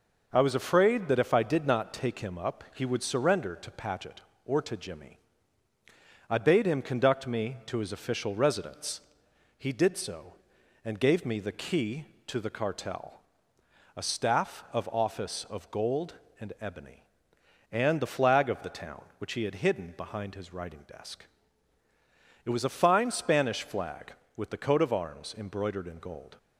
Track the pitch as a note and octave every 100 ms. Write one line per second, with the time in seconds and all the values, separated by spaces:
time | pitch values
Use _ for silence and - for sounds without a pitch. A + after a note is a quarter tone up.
0 | _ _ _ B2 C#3 B2+ - F3 G3+ A#3+
1 | E3+ B2 B2 A#2+ A2 D#3 C#3+ A2+ G#2 -
2 | B2 - G#2 F2 F2 - - - C3 B2
3 | - C3 D3 G3 G2+ E2 - - A2 F#2
4 | - - _ _ - C#3+ D3+ A2 F#2+ D#2
5 | C#2 - _ _ _ _ _ _ _ _
6 | _ - _ A2+ A2 F#3+ G3+ C#3+ - B2
7 | C3 C3+ B2 A#2 A2 B2+ - A#2+ G2 G2+
8 | - A#2 G#2+ G2+ D3 A#2 D#2 - - -
9 | _ _ _ _ _ _ B2+ G#2+ F3+ F3+
10 | - E2 D2 - _ _ _ _ A#2 G#2
11 | C3 E3+ B2+ G#2+ G2+ - - F3 G#2+ C3+
12 | D3+ _ - B2 G#2 - G#2 F#2 G2+ F2+
13 | - - _ _ _ _ _ _ _ -
14 | - - A2+ B2+ F#3+ - - A#2+ - A2+
15 | A2 - G2 - - G#2 - G#2 A2+ C#3
16 | E3+ - _ _ G#2+ - G#2 D#2+ C#2 C2
17 | _ _ _ _ _ _ _ A2 C3+ D#3+
18 | B2+ - B2+ C3+ C3+ G2 A2+ - E2 C#2+
19 | - _ G#2 A#2+ G#2 F#2+ D#3+ C#3+ E2+ E2+
20 | E2+ G#2+ G2+ G2 F2 F#2 F2 D2+ D2 -
21 | - - - _ _ _ _ _ _ _
22 | _ _ _ _ - A#2+ B2 - F3 F#3+
23 | B3 - - D3+ C3 G#2 - G#2 E2 C#2
24 | - - _ - G#2+ G#2 - D3 D#3 G#2+
25 | D#2+ D2 - - G2+ G2+ G#2 G2 F2 E2
26 | F2+ D#2 - - _